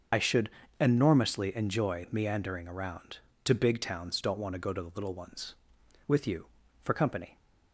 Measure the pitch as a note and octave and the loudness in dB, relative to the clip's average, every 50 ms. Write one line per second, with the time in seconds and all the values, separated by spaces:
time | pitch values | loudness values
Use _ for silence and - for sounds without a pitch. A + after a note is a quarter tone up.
0 | _ _ - A2 - - - B2 G#2+ - - - - _ _ _ D3+ B2+ A#2+ A#2+ | _ _ 0 0 0 2 2 2 2 0 -8 -20 -20 _ _ _ 4 4 6 6
1 | C3+ D#3 D#3 C3+ A2+ - - - G2 F#2+ - A#2 G#2+ G2+ F#2 A2+ G#2+ G2 F2+ F2 | 6 8 8 6 4 2 -2 -2 -4 -4 -2 -2 -2 -2 0 0 0 0 -2 -4
2 | F2 - - A2 G#2+ G#2 G#2 G#2 F#2+ F#2+ F#2 F2 E2+ E2+ F2 F#2 F#2+ F#2 E2+ E2 | -6 -4 -2 -2 0 0 -2 -2 -2 -4 -6 -6 -8 -10 -8 -6 -6 -6 -8 -10
3 | - - - - _ _ _ _ _ - B2+ G2+ B2+ A#2+ A#2 A#2 - - F#2+ E2+ | -14 -16 -18 -18 _ _ _ _ _ 2 2 4 4 2 2 0 -4 -6 -6 -8
4 | F2 F2+ - - - - G2 G#2 G#2 F#2+ F2+ F2+ - G2+ F#2 F#2+ F2 E2+ F2 G#2 | -6 -8 -8 -4 -4 -4 -4 -4 -6 -6 -6 -4 -4 -4 -4 -4 -8 -8 -8 -8
5 | G2+ F#2+ F2+ F2+ F2 - - - - - - _ _ _ _ _ _ _ _ _ | -6 -6 -8 -8 -12 -14 -14 -14 -14 -14 -16 _ _ _ _ _ _ _ _ _
6 | _ - C#3+ C#3+ - A2 F#2 D#2+ - - _ _ _ _ _ _ _ - A#2 - | _ 0 0 0 2 -2 -4 -4 -8 -16 _ _ _ _ _ _ _ -4 0 2
7 | D#3+ B2+ - F#2 F2 - - _ _ _ _ _ _ _ | 2 0 0 -6 -10 -12 -20 _ _ _ _ _ _ _